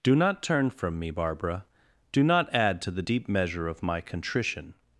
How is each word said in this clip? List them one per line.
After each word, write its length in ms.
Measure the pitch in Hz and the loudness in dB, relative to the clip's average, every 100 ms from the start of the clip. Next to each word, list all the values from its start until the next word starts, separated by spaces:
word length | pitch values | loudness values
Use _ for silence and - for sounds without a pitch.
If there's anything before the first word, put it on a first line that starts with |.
"Do 120 | 127 | 6
not 260 | 139 185 190 | 4 4 0
turn 280 | - 151 135 | 0 2 2
from 280 | - 87 82 | 0 -4 -2
me, 140 | 82 | -4
Barbara. 560 | 82 82 80 87 90 - _ _ _ _ | -2 -2 -2 -4 -4 -8 _ _ _ _
Do 100 | 139 | 2
not 300 | 151 175 - | 4 4 2
add 260 | 123 107 87 | 2 2 0
to 80 | - | -4
the 120 | 90 | -6
deep 280 | 87 120 - | -2 -2 0
measure 400 | 101 87 85 82 | 0 0 -2 -4
of 140 | 80 | -2
my 200 | 90 85 | -4 -4
contrition. 720 | - 87 - 127 110 - 127 - _ | -4 -8 -4 -2 -2 -6 -14 -20 _